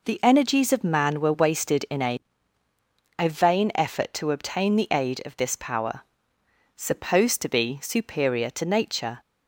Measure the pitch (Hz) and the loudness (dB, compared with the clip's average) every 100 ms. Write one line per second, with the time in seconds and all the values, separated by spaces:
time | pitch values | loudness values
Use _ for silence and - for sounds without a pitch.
0 | - 208 240 269 254 277 262 254 175 156 | -6 2 6 6 4 0 2 0 2 2
1 | 143 147 151 156 156 160 - 143 - 143 | 0 0 0 2 2 2 0 0 0 -4
2 | 123 123 _ _ _ _ _ _ _ _ | -2 -4 _ _ _ _ _ _ _ _
3 | _ - 170 156 175 185 214 - 156 - | _ -4 -4 4 4 4 0 0 -2 -2
4 | - - 151 143 - - 196 208 208 147 | -6 -4 -4 -4 -6 -2 0 0 0 0
5 | 131 131 - - 127 - - 120 113 117 | 0 -4 -10 -6 -4 -4 -6 -4 -4 -8
6 | _ _ _ _ _ _ _ - - - | _ _ _ _ _ _ _ -12 -6 -6
7 | - 180 233 - - 120 117 139 - - | 2 2 4 0 0 0 0 -4 -4 -4
8 | - - 139 120 117 - 165 214 - - | -4 -2 0 0 -4 -4 -2 0 -2 -6
9 | 117 123 _ _ | -6 -10 _ _